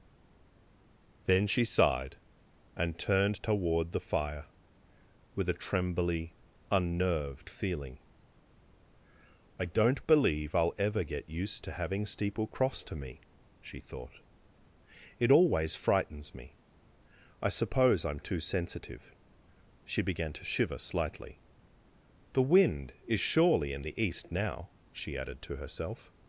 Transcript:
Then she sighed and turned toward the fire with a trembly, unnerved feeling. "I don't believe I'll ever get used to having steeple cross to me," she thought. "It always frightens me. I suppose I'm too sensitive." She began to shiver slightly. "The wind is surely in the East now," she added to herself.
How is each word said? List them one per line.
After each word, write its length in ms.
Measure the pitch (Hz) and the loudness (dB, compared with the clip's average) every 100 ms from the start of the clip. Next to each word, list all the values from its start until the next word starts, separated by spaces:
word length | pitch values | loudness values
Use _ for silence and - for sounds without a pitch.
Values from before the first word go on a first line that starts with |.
| _ _ _ - - _ - - _ _ _ _ - | _ _ _ -20 -20 _ -20 -20 _ _ _ _ 2
Then 220 | 92 101 | 4 4
she 160 | - | 0
sighed 540 | 117 - 80 64 67 - _ _ _ - - - | 2 4 4 2 -6 -12 _ _ _ -20 -18 -4
and 220 | 87 80 | -4 -2
turned 440 | - 95 101 104 | 0 2 2 0
toward 480 | - 104 87 82 82 | -2 0 2 2 0
the 80 | 92 | -4
fire 460 | - 82 73 73 - _ _ _ - - - _ _ - | -2 -2 -2 -6 -12 _ _ _ -20 -20 -20 _ _ -4
with 120 | 90 | -2
a 140 | 85 | -2
trembly, 760 | - 95 90 87 87 82 82 - - _ - | -2 0 0 0 0 0 -4 -12 -20 _ 0
unnerved 760 | 98 87 85 90 82 71 67 - | 0 2 2 2 0 -2 -10 -16
feeling. 520 | - 98 80 67 65 _ - - _ _ - - - - - - - - - _ - | -6 -4 -2 -6 -12 _ -20 -20 _ _ -20 -20 -20 -20 -20 -20 -20 -20 -20 _ -6
"I 60 | 90 | -2
don't 400 | 110 110 135 - | 4 4 2 4
believe 480 | 156 110 76 76 90 | 4 4 2 0 2
I'll 180 | 82 - | 2 2
ever 260 | 101 104 | 0 0
get 260 | 78 73 73 | -2 -4 -4
used 340 | 80 98 - | -4 -4 -4
to 80 | - | -8
having 340 | 76 82 98 104 | -4 -2 -2 -2
steeple 420 | - 104 - 110 | -2 -2 -2 -6
cross 360 | - 131 - | 0 0 0
to 120 | - 80 | -6 -6
me," 240 | 65 60 - - - _ | -8 -12 -20 -20 -20 _
she 200 | - - | -14 -14
thought. 340 | - 65 60 - - - _ _ - _ - - - - | -10 -10 -10 -16 -20 -20 _ _ -20 _ -20 -20 -20 -2
"It 120 | 120 | 6
always 460 | 147 175 87 80 - | 6 6 2 0 0
frightens 580 | - 98 - 76 71 | 4 4 2 -8 -10
me. 240 | 65 62 - _ - - _ - - - - | -12 -14 -18 _ -20 -20 _ -20 -20 -20 -6
I 60 | 104 | -4
suppose 540 | - 113 - 131 95 | -2 0 4 4 4
I'm 160 | 78 73 | 0 -6
too 200 | - 90 | -4 -4
sensitive." 720 | - 90 85 - - 57 - - - - - - - - | -2 -2 -2 -8 -10 -14 -16 -20 -20 -20 -20 -20 -20 -20
She 180 | - - | -4 -2
began 300 | 92 85 80 | 0 -2 -4
to 100 | - | -6
shiver 340 | - - 101 64 | -6 -2 -2 -2
slightly. 640 | - 87 78 - - - - - - - - _ _ - - | -2 -2 -2 -4 -14 -14 -20 -20 -20 -20 -20 _ _ -20 -2
"The 100 | - | 0
wind 520 | 131 185 175 73 67 - - | 4 6 4 0 -8 -14 -4
is 120 | 110 | -2
surely 520 | - 156 175 110 71 | 2 4 4 4 0
in 100 | 69 | -2
the 180 | 76 - | -4 -2
East 320 | 104 - - | -2 -2 -4
now," 400 | 87 104 64 85 _ - | -2 -2 -4 -10 _ -18
she 260 | - - 67 | -10 -6 -6
added 240 | 65 65 | -6 -10
to 140 | - 67 | -8 -8
herself. 560 | 69 - 82 117 - _ | -6 -6 -6 -8 -14 _